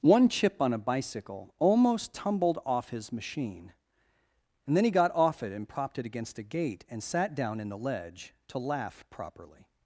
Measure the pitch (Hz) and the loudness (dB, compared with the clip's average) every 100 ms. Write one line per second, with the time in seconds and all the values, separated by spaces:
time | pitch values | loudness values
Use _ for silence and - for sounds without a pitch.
0 | 151 226 247 - 202 - 131 113 104 131 | 8 8 8 4 0 2 -2 0 -2 -2
1 | - 110 - 98 98 _ 170 220 247 226 | -4 -10 -10 -14 -16 _ 4 6 4 2
2 | - - 202 202 175 160 - 123 - 120 | -6 -6 -2 2 2 0 -2 -4 -4 -10
3 | 104 113 - 156 117 90 90 - _ _ | -8 -8 -8 -6 -6 -8 -16 -20 _ _
4 | _ _ _ _ _ _ - 165 226 185 | _ _ _ _ _ _ 0 2 4 4
5 | 175 - 160 - 107 101 104 - 139 - | 2 4 2 2 -8 -6 -8 -6 -6 -6
6 | 117 117 113 - 107 160 156 90 - 113 | -8 -8 -8 -10 -8 -4 -4 -6 -12 -12
7 | - 170 190 147 117 110 104 101 131 113 | -4 -2 -2 -2 -4 -4 -6 -6 -6 -6
8 | 85 87 - _ - 135 127 143 101 - | -8 -14 -20 _ -12 -8 -4 -4 -6 -10
9 | - - 82 - 80 76 - _ | -20 -12 -12 -12 -20 -20 -20 _